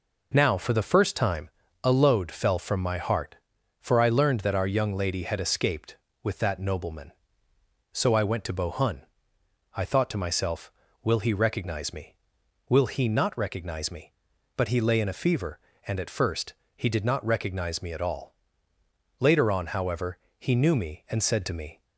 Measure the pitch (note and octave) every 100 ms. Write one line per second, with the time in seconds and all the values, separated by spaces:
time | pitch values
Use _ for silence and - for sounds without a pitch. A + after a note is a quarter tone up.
0 | _ _ _ C#3 C#3+ F#2+ - A2 - F#3
1 | G3+ - G#2+ D#2+ D#2 _ _ _ C3 C3
2 | C#3+ A2+ E2+ - A2 F2+ - G2 F2+ F2+
3 | - F#2+ C#2+ - _ _ _ _ - A#2+
4 | A#2 A#2+ D3 B2 G2 F#2+ F#2+ G2+ G#2+ G2
5 | G2 F#2 F2 G2+ F2+ - A2+ D#2 - -
6 | _ _ G#2+ - G#2 F#2+ F#2+ F#2+ E2+ D#2
7 | C#2+ _ _ _ _ _ _ _ _ -
8 | B2+ A2 G#2 A2+ - F2+ F2 - B2+ D2+
9 | _ _ _ _ _ _ _ - F#2 C3
10 | B2+ G#2+ F2 - F2+ E2 - _ _ _
11 | A2+ A2+ A2 G2+ A2 G#2 F2+ D#2 D2+ D#2+
12 | - _ _ _ _ _ _ B2+ B2 -
13 | A#2+ A2+ F#3+ - G2+ F#2+ E2+ D#2+ D2+ D#2+
14 | - _ _ _ _ - A#2 B2 A2+ A2+
15 | G2+ - F3 D#3 E2+ - _ _ - F#2+
16 | F2+ - A#2+ D#2 - - _ _ B2 G#2+
17 | G#2+ C3+ A2 A2 G#2 F#2 F2 D#2+ F2 E2
18 | F2 D2+ - _ _ _ _ _ _ _
19 | _ _ C3+ D#3+ A2+ F#2+ F2 G2+ F#2 E2+
20 | F2+ - _ _ - A#2+ D3+ C#3+ E2 D#2
21 | _ A2+ - A2 F#2 E2 D#2 - _